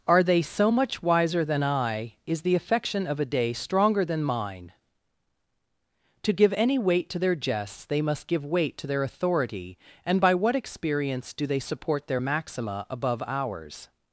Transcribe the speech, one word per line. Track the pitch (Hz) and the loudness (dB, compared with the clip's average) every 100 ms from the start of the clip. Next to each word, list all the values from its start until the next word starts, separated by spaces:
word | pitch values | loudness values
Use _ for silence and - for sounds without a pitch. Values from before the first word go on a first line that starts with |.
| - | 6
Are | 180 | 4
they | 180 175 | 6 2
so | 160 - 208 | 2 2 2
much | 233 269 - | 4 0 -2
wiser | 170 170 170 170 | 2 2 2 0
than | 151 147 | 0 0
I, | 143 139 120 110 113 _ | 0 0 0 -2 -6 _
is | - 160 | -6 -2
the | 180 | 2
affection | 175 - 233 - 202 | 0 2 -2 0 -4
of | 175 147 | -2 -2
a | |
day | 139 131 117 | 0 0 0
stronger | 120 - 190 214 202 | -2 -2 2 4 2
than | 170 160 | 0 0
mine? | 147 120 104 92 87 _ _ _ _ _ _ _ _ _ _ _ _ _ _ _ | 0 -2 -4 -8 -16 _ _ _ _ _ _ _ _ _ _ _ _ _ _ _
To | - | -2
give | 180 202 | 4 4
any | 196 240 269 | 4 2 2
weight | 190 175 170 | 2 2 0
to | 175 | -2
their | 185 | 0
jests | 165 131 110 101 - | 0 -2 -2 -4 -12
they | - 147 | -4 -2
must | 151 143 - | 0 -2 -2
give | 165 | -2
weight | 143 175 165 - | 0 0 0 -2
to | 139 | -4
their | 139 | -2
authority; | 135 _ 180 170 120 104 90 92 - - | -2 _ 0 2 0 -4 -10 -14 -20 -10
and | - 190 | 0 4
by | 180 | 4
what | 180 214 | 4 2
experience | 254 - - 160 147 139 127 - | 0 -4 -6 -2 0 0 -4 -8
do | - 143 | -6 -2
they | 139 | -2
support | - 139 - 147 - | -2 -6 -2 -2 0
their | 131 | -2
maxima | 131 151 - - 113 98 104 | 0 -4 -4 -6 -6 -6 -8
above | 123 127 120 113 | -4 -2 -2 -4
ours? | 139 131 90 78 - - _ _ | -4 -4 -6 -10 -16 -20 _ _